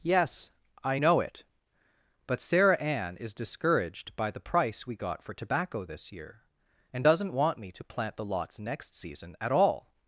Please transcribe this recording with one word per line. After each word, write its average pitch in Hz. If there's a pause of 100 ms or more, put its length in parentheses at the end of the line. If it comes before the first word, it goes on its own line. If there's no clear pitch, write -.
"Yes, 175 (320)
I 135
know 147
it. - (800)
But 123
Sarah 185
Ann 110
is 110
discouraged 113
by 107
the 107
price 135
we 123
got 90
for 104
tobacco 123
this 80
year, 78 (500)
and 127
doesn't 165
want 143
me 98
to -
plant 110
the 110
lots 92
next 113
season 82
at 117
all." 143 (140)